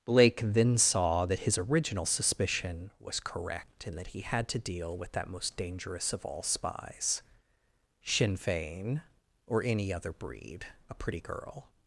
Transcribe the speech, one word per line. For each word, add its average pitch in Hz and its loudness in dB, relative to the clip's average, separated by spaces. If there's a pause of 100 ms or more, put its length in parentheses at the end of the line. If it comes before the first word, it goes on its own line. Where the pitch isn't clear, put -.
Blake 120 8
then 113 6
saw 87 4
that 90 0
his - 2
original 104 0
suspicion - -2 (100)
was - -6
correct, - -8
and - -8
that 92 -8
he 92 -8
had 117 -2
to 127 -2
deal 87 -4
with 87 -8
that - -4
most 90 -6
dangerous 90 -6
of 107 -6
all 73 -6
spies, - -4 (800)
Sinn 98 2
Fein 92 -4 (460)
or 107 2
any 101 0
other 87 -4
breed, - -10 (240)
a - -12
pretty - -4
girl. - -10 (160)